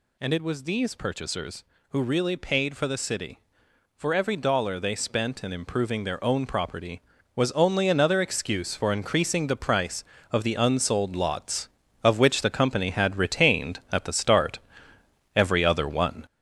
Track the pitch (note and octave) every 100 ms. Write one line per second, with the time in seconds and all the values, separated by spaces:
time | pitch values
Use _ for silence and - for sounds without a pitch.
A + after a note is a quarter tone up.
0 | _ _ C3 D#3+ D#3+ D3 C#3 G#3+ B3 -
1 | G#2 - D#2+ F#2 C#2+ - _ _ _ C#3
2 | B2 D#3 F3+ F3+ - C#3 C#3 C#3 C#3 C3+
3 | - G#2+ F2+ - _ _ _ _ _ _
4 | D3 E3+ G3 G3 C3+ C3+ G#2+ F2+ A#2 G#2+
5 | - A2+ A#2 C3 G2 F2+ F2 B2 A#2 A2
6 | G2 F2+ A2+ C3+ C3 G#2 E2+ F2 F2 E2+
7 | _ _ _ - B2 D3+ F3+ F#3+ F#3+ D#3+
8 | D#3 F#3+ F3+ - - G2 F2 - G#2+ G2+
9 | F#2+ D#3+ E3+ F3+ D3 C3+ - G#2+ F2 -
10 | - - _ A#2 A2+ A2 B2 C3 - G#2+
11 | G2 F2+ E2+ D2 - - - _ _ _
12 | A#2 A2 C3+ - G#2+ - C3 G#2+ F#2 F#2
13 | G2 F#2+ F2+ - D#3+ E2+ C#2+ - _ F#2
14 | - - - G#2 D#2+ - _ - - -
15 | _ _ _ - F#2 F2+ E2+ D#2+ D2 D2
16 | E2+ - - _